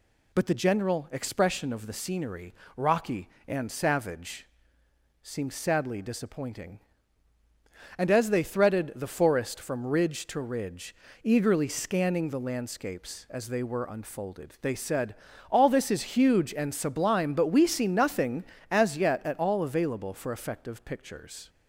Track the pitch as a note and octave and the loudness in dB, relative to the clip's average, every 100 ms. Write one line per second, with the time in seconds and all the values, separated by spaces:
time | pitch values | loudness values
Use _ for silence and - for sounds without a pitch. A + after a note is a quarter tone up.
0 | _ _ _ - F3+ D3 F#3 G#3 F#3+ E3+ | _ _ _ -2 0 0 2 2 0 -2
1 | D3 C3+ - - F#3 - C#3 A2+ G#2+ - | -4 -8 -6 2 2 2 -4 -6 -8 -8
2 | - F#3 C3+ F2 F2 - - - C#3+ E3 | -6 -4 -4 -8 -12 -18 -18 -2 2 2
3 | - A2 F2+ _ - C3+ A#2 - D#3+ C#3+ | 0 -8 -8 _ -8 -6 -6 -2 0 0
4 | A2 E2 F2 - - _ _ _ _ _ | -2 -10 -12 -14 -18 _ _ _ _ _
5 | _ _ - - C#3 - - D#3 C3 A2 | _ _ -12 -6 -6 -4 0 0 0 -6
6 | G2 F#2 A#2+ - B2+ G#2 F2 G#2 _ _ | -8 -10 -10 -10 -10 -10 -14 -16 _ _
7 | _ _ _ _ _ _ _ - - - | _ _ _ _ _ _ _ -20 -18 -4
8 | F#3 G#3 A3 G3 D#3 G3 G3+ F#3+ D#3 - | 4 4 6 2 2 4 4 4 -2 -8
9 | C3+ - E3+ C3+ A2+ - - B2+ B2 D3+ | -10 4 4 4 0 -10 -8 -6 0 2
10 | E3+ D3 - D#3 B2 A#2+ F#2+ F2+ - _ | 2 -2 -8 -8 -6 -4 -6 -8 -16 _
11 | - - A3+ A#3 G#3 E3+ D3 - - F#3 | -20 -6 4 4 6 4 2 -4 -2 0
12 | F3+ F3 D#3+ C3 B2+ B2 B2 - G#2 F2+ | 0 0 -2 -4 -4 -4 -6 -8 -8 -8
13 | - - - B2+ A2 B2 B2 A#2+ - A2 | -10 -16 -10 -10 -6 -4 -2 -4 -4 -8
14 | G#2 - G2 F#2 D2+ - C#3 B2 - D3 | -10 -8 -8 -10 -16 -6 -4 -4 -2 -2
15 | A2+ - - - - A#3+ C4+ C4+ - F#3 | -2 -8 -20 -20 0 6 6 6 2 -2
16 | - A#3+ C4 A3+ C#3 D3 D3 - D3+ C3+ | 0 4 6 6 2 -2 -4 -2 -4 0
17 | F#3+ G#3 D3+ D3 D#3 A3+ E4+ - G#3+ F3+ | 2 2 2 2 4 6 4 4 2 4
18 | C#4+ - C3 B2+ - - - G3+ A3 C#3+ | 2 2 0 -2 -8 -20 -2 2 2 4
19 | F3+ C3 D#3 C#3+ F3 G#3 D3+ D3+ E3 A2 | 2 2 -2 -2 0 0 0 0 0 -2
20 | F#2+ F#2 C3 A#2 - A2 B2 A2+ - C3+ | -6 -6 -6 -6 -6 -8 -10 -12 -10 -10
21 | - D2+ - - - _ | -10 -16 -14 -18 -18 _